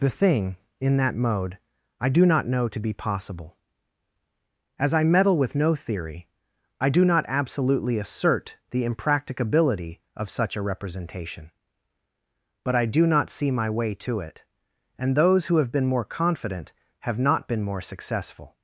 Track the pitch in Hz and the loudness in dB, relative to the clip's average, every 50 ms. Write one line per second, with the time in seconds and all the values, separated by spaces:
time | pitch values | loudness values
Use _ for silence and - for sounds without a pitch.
0 | 131 139 - - 202 190 151 110 95 92 90 _ _ _ _ _ 131 135 139 135 | -2 -2 0 2 2 2 2 2 0 -2 -6 _ _ _ _ _ 0 2 2 2
1 | 131 127 - 107 123 120 110 98 92 92 92 _ _ _ _ _ _ _ _ _ | 2 0 0 0 0 0 0 0 -2 -4 -8 _ _ _ _ _ _ _ _ _
2 | 123 135 131 165 180 180 165 143 - 98 127 127 123 113 - 113 107 107 107 - | -2 2 4 6 6 6 4 2 2 0 0 0 0 -2 -4 -4 -4 -4 -4 -4
3 | - 110 101 92 - - 92 85 82 80 _ _ _ _ _ _ _ _ _ _ | -4 -4 -4 -4 -4 -8 -10 -10 -12 -14 _ _ _ _ _ _ _ _ _ _
4 | _ _ _ _ _ _ _ _ _ _ _ _ _ _ _ - 135 143 151 156 | _ _ _ _ _ _ _ _ _ _ _ _ _ _ _ -2 -2 0 2 2
5 | 156 160 170 180 190 202 185 151 135 120 - 139 151 160 160 - - - 107 92 | 4 4 4 4 4 4 4 2 2 0 2 0 2 2 0 0 -2 -4 -4 -4
6 | 80 80 76 87 - _ _ _ _ _ _ _ _ _ _ _ 127 143 127 175 | -4 -6 -8 -10 -14 _ _ _ _ _ _ _ _ _ _ _ -2 2 4 4
7 | 180 180 175 165 - - 127 139 139 - - - 131 127 139 120 87 123 120 107 | 4 4 4 2 0 0 -2 -2 -2 -2 -4 -2 0 2 2 2 0 -2 -2 -2
8 | 101 - - - - 175 135 95 - - - _ _ _ - 127 120 120 113 - | -4 -4 -6 0 0 2 0 0 -2 -10 -20 _ _ _ -4 -2 -2 -2 -4 -2
9 | - 151 147 143 _ - 135 - 123 110 123 160 165 143 107 85 85 85 85 _ | 0 0 0 0 _ -8 -4 -4 -2 2 2 2 2 2 0 -2 -4 -10 -10 _
10 | _ _ _ - 107 101 - - 117 104 - 107 101 101 95 _ - 95 87 95 | _ _ _ -8 -8 -6 -2 -2 -2 -2 -2 -4 -2 -2 -4 _ -6 -8 -6 -8
11 | 87 85 - 95 85 80 - - 78 80 _ _ _ _ _ _ _ _ _ _ | -10 -8 -8 -10 -10 -10 -12 -14 -16 -18 _ _ _ _ _ _ _ _ _ _
12 | _ _ _ _ _ _ _ _ _ _ _ _ _ 127 123 123 120 113 107 156 | _ _ _ _ _ _ _ _ _ _ _ _ _ 0 0 2 0 2 2 2
13 | 170 165 160 151 - - - - 147 139 131 123 110 110 107 113 117 110 101 _ | 4 4 4 2 0 0 -2 -2 0 0 0 0 0 0 0 -2 -2 -2 -4 _
14 | - - 120 104 85 78 _ - _ _ _ _ _ _ _ _ _ _ _ - | -4 -2 -2 -2 -4 -6 _ -18 _ _ _ _ _ _ _ _ _ _ _ -4
15 | 127 131 131 143 160 185 190 185 165 - 170 160 139 120 135 143 131 131 131 123 | -2 0 2 4 4 4 4 4 2 2 2 2 2 2 0 0 0 2 0 0
16 | 107 _ - - 165 175 170 - - 104 92 90 78 - _ _ _ _ _ _ | -2 _ -4 -2 0 0 0 -2 -4 -6 -6 -6 -8 -12 _ _ _ _ _ _
17 | - 123 110 113 127 139 156 - - - 120 110 104 101 98 95 - - 95 - | -6 -4 -2 0 2 0 0 0 -2 -4 -4 -2 -2 -4 -4 -6 -6 -8 -10 -10
18 | - - 117 101 92 - - - 82 - _ _ | -6 -4 -4 -4 -4 -6 -12 -14 -20 -20 _ _